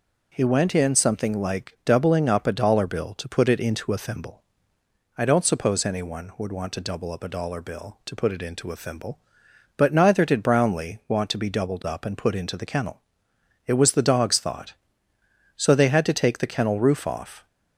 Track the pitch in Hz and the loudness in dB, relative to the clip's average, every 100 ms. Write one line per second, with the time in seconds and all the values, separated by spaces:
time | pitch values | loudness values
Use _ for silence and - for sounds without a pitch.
0 | _ _ _ - 127 127 180 165 135 131 | _ _ _ -2 2 2 2 2 2 2
1 | 123 107 113 104 95 95 - _ - 123 | 2 0 -2 -2 -2 -4 -6 _ 2 4
2 | 160 160 147 104 - 104 110 107 92 85 | 4 2 4 2 2 0 2 4 2 -4
3 | 85 104 - - 123 120 117 107 - 101 | -6 -10 -4 2 4 2 0 -2 -2 -4
4 | - 107 82 - _ _ _ _ _ _ | -6 -10 -12 -16 _ _ _ _ _ _
5 | _ - 117 160 - 143 - 98 104 92 | _ -4 2 2 2 0 0 0 -2 -4
6 | 90 82 90 - 104 95 92 - 90 87 | -8 -10 -12 -10 -8 -6 -8 -8 -8 -8
7 | 85 82 92 87 87 87 85 82 98 - | -8 -8 -8 -8 -8 -8 -10 -12 -14 -16
8 | - - 113 92 87 85 92 82 - 80 | -16 -2 -2 -2 -10 -10 -10 -10 -10 -10
9 | 92 - _ _ _ _ _ - 143 156 | -12 -14 _ _ _ _ _ 0 2 6
10 | 190 190 165 123 107 120 117 85 82 101 | 4 4 2 0 4 4 2 0 -6 -12
11 | _ 107 104 104 107 101 92 90 - 80 | _ -2 -2 -4 -4 -2 -4 -6 -6 -6
12 | 107 101 113 98 87 90 113 143 113 - | -8 -2 -2 -2 -8 -10 -6 -6 -6 -12
13 | _ _ _ _ _ _ - 127 139 - | _ _ _ _ _ _ -2 2 4 4
14 | 131 127 110 - - - - - _ _ | 2 2 2 0 -4 -8 -14 -20 _ _
15 | _ _ _ _ _ - - 139 139 151 | _ _ _ _ _ -2 4 6 6 4
16 | 160 156 131 - - - 110 104 127 147 | 2 2 0 0 -6 -2 0 2 2 2
17 | - 58 - - _ _ _ | -4 -8 -12 -20 _ _ _